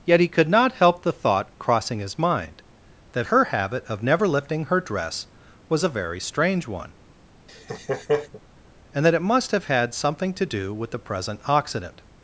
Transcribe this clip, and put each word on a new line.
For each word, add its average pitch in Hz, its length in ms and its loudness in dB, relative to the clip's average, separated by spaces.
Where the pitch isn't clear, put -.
Yet 170 160 6
he 175 80 4
could 160 220 2
not 233 240 4
help 175 300 4
the 175 80 2
thought 104 480 0
crossing 113 400 0
his 98 180 -8
mind, 127 460 -2
that 120 160 -2
her 247 200 4
habit 107 400 -4
of 104 160 -6
never 170 260 2
lifting 147 380 -2
her 180 140 0
dress 92 480 -6
was 160 160 0
a 151 120 -2
very 87 240 -4
strange 175 480 -2
one, 85 260 -10
and 143 100 0
that 165 100 6
it 160 80 -2
must 233 300 0
have 196 140 -2
had 120 280 0
something 180 400 -2
to 190 120 -2
do 98 300 -4
with 110 160 -8
the 123 80 -8
present 104 500 -8
accident. 143 540 -2